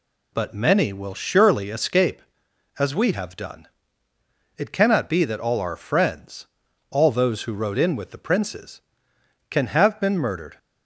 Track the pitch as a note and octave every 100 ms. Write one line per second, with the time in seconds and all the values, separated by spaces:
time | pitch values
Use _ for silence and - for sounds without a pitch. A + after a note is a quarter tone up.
0 | _ _ _ - D#3+ G#2 A#2+ G3+ B2 G2
1 | G2 F#2+ - F#3 G#3+ A#2+ G2+ A2+ - F3+
2 | E3+ - _ _ _ _ _ - C#3 D3
3 | A#3 G#2 F2+ - F#2+ - - _ _ _
4 | _ _ _ _ _ - D3 - A3+ F#3+
5 | - F3 C3+ A2 A#2 A#2+ F2+ E2 - D3+
6 | D#3+ D2+ - - - _ _ _ _ C#3
7 | D#3 A#2+ B2+ A2 - G#2 G#2+ G#2 F3 C3
8 | F#2 - - F#3+ G#3 - - - _ _
9 | _ _ _ _ _ D3+ B2 D3+ G#3 G#3+
10 | G3 G3 A#2+ F2 D2+ - _ _